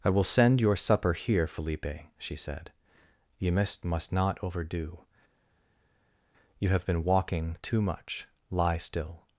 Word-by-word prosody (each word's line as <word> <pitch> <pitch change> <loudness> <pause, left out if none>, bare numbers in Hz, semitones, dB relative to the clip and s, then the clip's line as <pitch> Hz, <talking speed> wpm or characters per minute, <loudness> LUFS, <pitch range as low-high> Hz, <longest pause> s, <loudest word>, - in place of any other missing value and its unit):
"I - - +3
will 95 +1 +4
send 125 +6 +6
your 105 -3 +4
supper 90 -2 +4
here, 85 -2 0
Felipe," 80 -1 -7 0.3
she - - -8
said; - - -5 0.7
"you 90 - -1
must 100 +1 +1
must 85 -1 -1
not 95 +2 0
overdo; 85 -2 -6 1.6
you 100 - 0
have 95 -1 +1
been 85 -3 -1
walking 90 -3 0
too 115 -2 0
much. 95 -6 -5 0.2
Lie 85 -2 +1
still." 85 0 -3
90 Hz, 140 wpm, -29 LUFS, 85-95 Hz, 1.6 s, send